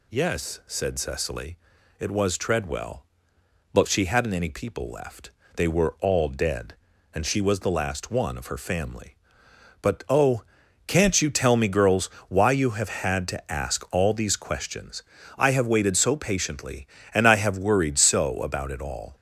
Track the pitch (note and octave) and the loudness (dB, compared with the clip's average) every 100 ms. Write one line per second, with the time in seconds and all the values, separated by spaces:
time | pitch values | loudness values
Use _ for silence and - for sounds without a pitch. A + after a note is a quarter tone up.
0 | _ A#2 E3+ E2+ - - _ - C#2+ B1+ | _ -2 -2 -2 -8 -12 _ -6 -4 -4
1 | - C2 - B1 C#2+ E2+ _ _ _ _ | -8 -6 -6 -8 -10 -14 _ _ _ _
2 | G2+ G2+ G2 E2+ - A2+ F#2 A#1+ A1+ G#1+ | -4 0 0 0 0 0 0 -6 -6 -12
3 | _ _ _ _ _ _ _ G2 E2+ - | _ _ _ _ _ _ _ 2 4 0
4 | F2+ A#2+ A#2 F2+ E2+ - A#2+ - A#1+ G#1+ | 2 0 0 -2 -4 -6 -12 -8 -10 -10
5 | - - - _ _ - E2+ E2 D#2+ - | -14 -16 -20 _ _ -2 0 2 0 0
6 | G2 F#2 D2+ C2+ E2 B1 A#1 - _ _ | 2 2 0 0 -2 -2 -10 -18 _ _
7 | _ D#2 D#2+ G#2 G2 G2+ G2+ E2+ C#2+ C#2+ | _ -8 -4 -2 0 0 0 -2 -2 -6
8 | - A#2+ F2+ B1 - C#2 - F2 C2+ A#1+ | -4 -4 -4 -6 -10 -10 -6 -6 -6 -12
9 | - _ _ _ _ - - _ G2+ F#2 | -18 _ _ _ _ -20 -20 _ -2 -2
10 | - C#3 C#3 A#2+ _ _ _ _ - D#3+ | 0 4 4 2 _ _ _ _ 0 4
11 | G3+ - D3+ - B2+ A#2 A2 G2 G2 F#2 | 4 4 0 2 4 4 4 4 4 4
12 | - - - F#2 A2 C3+ C3 G#2+ G#2+ - | -2 -12 -2 4 4 4 0 -2 -6 -4
13 | F#2+ F#2+ F#2 G#2 - D#2 C2 - - F2+ | -2 -2 -2 -10 -8 -6 -4 -6 -2 0
14 | G2 G#2+ G#2+ - - D2 - - - - | 2 0 -2 -4 -4 -6 -6 -12 -12 -16
15 | _ - - - C3+ C3+ A#2 A2+ G2+ F#2 | _ -20 -20 0 2 2 2 4 4 2
16 | B2 D3 - F#2+ - D2+ C2+ - - - | 0 0 -4 -4 -4 -8 -12 -14 -16 -20
17 | - G#2+ A2+ A2 G#2 F#2+ G2 G#2 D#2 D2 | -4 4 6 6 2 0 2 2 2 4
18 | - G#2 C#2+ G#1+ C2+ C#2+ C#2 C2 C#2 A#1+ | 4 4 0 -2 -6 -6 -6 -8 -8 -10
19 | G#1+ - | -14 -18